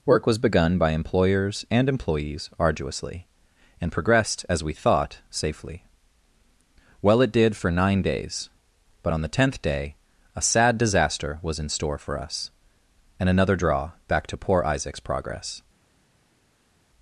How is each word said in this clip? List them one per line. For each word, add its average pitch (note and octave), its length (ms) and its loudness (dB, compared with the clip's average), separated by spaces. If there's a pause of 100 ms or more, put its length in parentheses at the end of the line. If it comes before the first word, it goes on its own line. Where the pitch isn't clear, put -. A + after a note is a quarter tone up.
Work B2 220 4
was A2+ 140 2
begun F#2 400 4
by D#2+ 120 4
employers F#2+ 760 0
and B2 180 2
employees D2+ 680 -4
arduously, D#2 720 -2 (520)
and E2+ 120 -2
progressed - 560 0
as D#2+ 160 0
we D#2 80 -4
thought D#2+ 480 0 (100)
safely. - 540 -8 (1160)
Well G#2+ 180 4
it B2 140 2
did A2+ 220 4
for F#2 140 -2
nine F#2+ 320 2
days, C2+ 480 -4 (520)
but E2 120 -2
on D#2+ 100 0
the D#2 60 -4
tenth C3+ 320 -2
day, C#2+ 360 -4 (400)
a F2 60 -6
sad A#2 360 2
disaster D#2+ 640 0
was D#2+ 160 -4
in D2+ 100 -6
store D2 300 -4
for C#2+ 180 -8
us, - 360 -10 (680)
and F#2 100 0
another F#2 280 4
draw D#2 360 -2 (140)
back D#2 220 -2
to D#2 100 -10
poor F#2 260 0
Isaac's D2 360 -4
progress. - 640 -8 (1400)